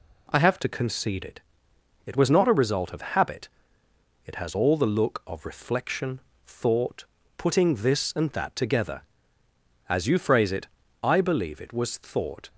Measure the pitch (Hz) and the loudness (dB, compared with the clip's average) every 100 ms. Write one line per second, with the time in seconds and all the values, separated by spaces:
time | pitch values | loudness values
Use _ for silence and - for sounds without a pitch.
0 | _ _ - 147 170 - - - 120 - | _ _ 0 4 4 4 -6 -2 -4 -4
1 | 110 95 - - _ _ _ _ _ _ | -6 -6 -8 -16 _ _ _ _ _ _
2 | - 123 131 160 247 180 110 98 90 - | -6 2 4 6 4 2 2 0 -4 -8
3 | - 190 185 - - _ _ _ _ _ | -4 0 0 -2 -16 _ _ _ _ _
4 | _ _ - - 85 92 123 156 117 104 | _ _ -14 -10 -6 0 2 2 2 2
5 | 107 - - 85 - - - 123 - - | 0 -2 -12 -12 -12 -14 -6 -6 -4 -8
6 | 135 131 _ _ - - 120 117 123 - | -8 -10 _ _ -20 -4 0 0 -2 -8
7 | - _ _ - 175 185 175 117 117 143 | -20 _ _ -6 0 2 2 2 0 0
8 | - 156 156 - 69 - 113 123 104 69 | -2 -4 -4 -4 -6 -6 -2 0 -2 -8
9 | _ _ _ _ _ _ _ _ - 90 | _ _ _ _ _ _ _ _ -2 -2
10 | 90 175 - 127 101 95 - _ _ _ | 2 0 4 4 4 -2 -8 _ _ _
11 | 123 170 165 143 82 76 - 117 120 - | 0 2 2 -2 -4 -8 -8 -6 -6 -6
12 | - 123 78 69 - | -6 -4 -4 -8 -16